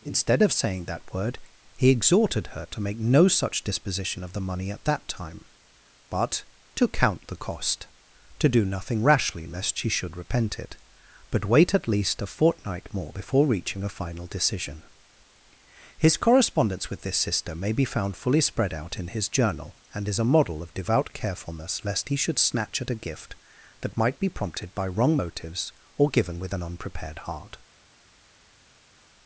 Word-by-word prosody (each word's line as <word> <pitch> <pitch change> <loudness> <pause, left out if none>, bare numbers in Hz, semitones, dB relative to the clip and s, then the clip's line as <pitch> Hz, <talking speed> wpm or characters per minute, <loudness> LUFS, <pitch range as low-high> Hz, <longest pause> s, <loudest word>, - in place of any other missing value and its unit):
Instead - - +2
of 210 - +6
saying 95 -2 0
that 85 -2 -10
word, 105 +7 -4 0.4
he 130 0 +6
exhorted 135 - +5
her 80 +1 -10
to - - -7
make 100 +1 -4
no 130 +10 +6
such 185 -1 +3
disposition 95 -2 -3
of 90 0 -11
the 105 - -5
money 95 +1 -5
at 105 - -12
that 150 -1 0
time, 85 -2 -9 0.6
but - - -1 0.3
to - - +4
count - - 0
the - - -8
cost; - - -2 0.5
to 150 - +5
do 120 -4 +4
nothing 95 +4 -3
rashly 135 - +4
lest 90 +4 -2
she 115 - -1
should 90 -5 -2
repent 110 +5 -2
it, - - -12 0.5
but 105 - -1
wait 155 - +6
at 195 - 0
least 105 -3 +1
a 100 - -4
fortnight 100 - 0
more 95 -3 -6
before 135 +9 +2
reaching 100 -5 -1
a 100 - -3
final 85 -2 -9
decision. 90 -4 -2 1.1
His 160 0 +6
correspondence 230 - +4
with - - -8
this - - -1
sister - - +1
may 100 +7 -3
be 135 +3 +2
found 100 -5 -3
fully 140 - +2
spread 110 - +1
out 80 +2 -8
in 90 -2 -6
his 105 0 -1
journal, - - 0 0.2
and 105 0 -5
is 105 +1 0
a 115 +3 +2
model 85 - +3
of 85 - -16
devout 95 -3 0
carefulness 80 +3 -6
lest 100 +3 -2
he 140 - -1
should 145 -1 +1
snatch 115 +1 +2
at 125 - -6
a 125 - -1
gift 80 -8 -10 0.5
that - - -7
might 115 +4 +1
be 195 - 0
prompted 90 - -7
by 95 -1 -3
wrong 120 - +2
motives 85 - -4 0.2
or 145 +1 +5
given 90 - 0
with 95 +1 -7
an 90 -3 -3
unprepared 85 +1 -9
heart. - - -11
100 Hz, 175 wpm, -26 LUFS, 90-125 Hz, 1.1 s, of